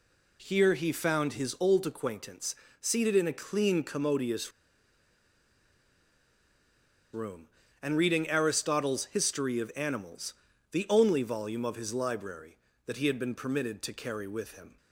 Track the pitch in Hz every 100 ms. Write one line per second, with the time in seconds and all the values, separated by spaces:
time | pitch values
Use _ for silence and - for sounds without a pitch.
0 | _ _ _ _ - 196 196 156 165 -
1 | 170 156 147 117 127 - 185 190 180 -
2 | 127 104 - 92 - - - _ - 233
3 | 220 196 170 - - 202 208 175 135 147
4 | 147 143 123 110 - _ _ _ _ _
5 | _ _ _ _ _ _ _ _ _ _
6 | _ _ _ _ _ _ _ _ _ _
7 | _ 113 110 87 82 _ _ _ 143 151
8 | 175 165 160 156 156 147 - 151 143 131
9 | - 208 - - 135 120 113 135 151 123
10 | 90 - - - _ _ _ 165 202 214
11 | 220 151 117 110 107 113 117 113 110 123
12 | 127 113 98 85 80 _ _ _ - 123
13 | 143 127 127 113 135 139 123 104 - 104
14 | 127 107 98 107 101 - 85 - _